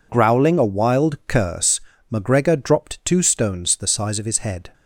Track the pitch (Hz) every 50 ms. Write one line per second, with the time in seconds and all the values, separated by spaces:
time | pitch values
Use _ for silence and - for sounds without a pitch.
0 | _ _ - 120 110 110 120 127 139 160 175 170 123 104 98 98 110 120 123 135
1 | 151 160 147 - _ - - 127 98 87 82 - - - - - - - _ _
2 | _ _ 110 110 95 127 127 143 143 170 165 139 - - 151 151 _ - - -
3 | _ - 170 185 175 - - - 117 104 95 90 87 - - - 101 - - -
4 | 104 107 107 104 104 113 104 - - 110 95 87 87 - _ _ _